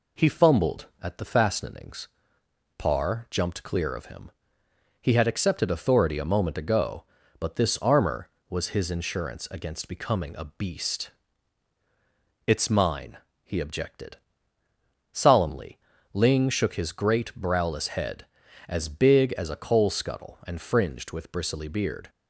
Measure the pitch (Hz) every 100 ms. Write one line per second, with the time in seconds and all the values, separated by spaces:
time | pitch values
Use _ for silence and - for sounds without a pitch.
0 | _ - 156 - 165 127 82 - - _
1 | 90 - - 123 107 - - - - -
2 | - _ _ _ _ _ _ - - 71
3 | 78 113 - - 87 - - 98 76 60
4 | - 50 - _ _ _ _ _ _ _
5 | - 117 113 - 196 185 92 82 - 127
6 | 82 73 76 101 85 71 78 110 60 -
7 | _ _ _ _ 87 - 113 - 117 143
8 | 90 58 - _ _ 90 - 104 85 85
9 | - 92 78 60 - 85 80 80 - 92
10 | - 107 87 - 76 _ 95 78 - -
11 | - _ _ _ _ _ _ _ _ _
12 | _ _ _ _ - 110 - 104 90 71
13 | 60 - _ _ _ 90 76 - 76 -
14 | - - _ _ _ _ _ _ _ _
15 | _ - 151 123 80 69 50 - _ _
16 | _ 98 117 135 131 - 110 - 85 -
17 | 101 117 117 - 87 90 85 71 - -
18 | 64 50 - _ _ - - 87 78 73
19 | 131 135 131 - 82 76 - 113 101 -
20 | - 58 - - - 85 - 120 87 65
21 | - 82 - 90 80 78 78 101 95 50
22 | - _